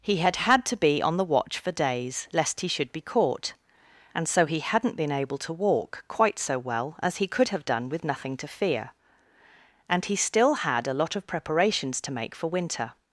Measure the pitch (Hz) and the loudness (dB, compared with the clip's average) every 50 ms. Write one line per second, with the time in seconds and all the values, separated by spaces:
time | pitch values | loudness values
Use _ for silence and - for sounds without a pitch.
0 | _ - 202 165 170 185 180 - - 226 254 262 - - 247 202 170 151 147 - | _ 0 0 2 2 2 2 2 4 4 4 4 4 -2 0 2 4 4 4 4
1 | - 156 165 180 190 170 151 123 - - - - - 180 175 - 151 135 123 123 | 2 2 2 0 2 4 2 2 2 0 -8 -6 -6 -6 -2 0 0 0 0 -2
2 | 123 127 127 - - - - 170 147 - - - - 175 - - 143 - - 160 | -4 -6 -6 -8 -10 0 0 2 2 2 -2 -4 -4 -4 -2 -2 -4 -4 -6 -12
3 | _ - - 233 185 135 123 - - - - _ _ _ _ _ _ _ _ - | _ 0 2 4 4 4 2 -2 -6 -10 -10 _ _ _ _ _ _ _ _ -20
4 | - _ _ 170 170 - - 185 165 139 165 156 - - - 233 - 233 - - | -20 _ _ -4 -2 2 4 4 4 4 2 -4 -2 0 0 2 2 0 -2 -2
5 | 156 147 143 139 139 131 139 139 - - 165 165 202 208 160 113 78 - - - | -2 -2 0 -2 -2 -4 -4 -8 -6 -8 -6 -2 2 2 2 2 0 -4 -12 -16
6 | - _ - - 220 208 - - - - 135 127 123 127 117 113 123 147 156 - | -14 _ 2 2 2 2 2 -2 -4 -4 -4 -4 -2 -2 -2 -2 -2 -4 -6 -4
7 | - 180 - - 202 185 - - 254 - 202 165 147 - 123 117 123 127 143 - | -4 -4 -2 -2 -4 -4 2 2 2 2 2 -4 -2 -2 -2 -2 0 -4 -4 -4
8 | - 151 139 - - 135 135 - - - - - 202 185 139 110 110 - _ _ | -2 -4 -4 -4 -4 -8 -8 -8 -10 -14 -4 -2 0 0 0 -2 -4 -10 _ _
9 | _ _ _ _ _ _ _ _ _ _ - _ _ _ _ _ _ - 175 180 | _ _ _ _ _ _ _ _ _ _ -20 _ _ _ _ _ _ 0 0 0
10 | - - 202 190 - - - 220 240 277 302 - - 156 127 120 120 135 131 139 | 0 -2 -2 -2 -2 2 4 4 6 6 4 2 0 0 0 0 0 0 0 0
11 | 160 165 - - - - - 160 _ - 156 165 190 220 - - - 131 127 - | -2 -2 -2 -8 -6 -6 -6 -6 _ 0 2 2 4 4 2 0 -4 -4 -6 -6
12 | - - 135 120 113 110 - - - 160 165 180 175 160 - - 117 110 - _ | -6 -6 -6 -6 -6 -8 -8 -6 -6 -2 -2 -2 -2 -4 -4 -6 -6 -8 -8 _
13 | _ _ | _ _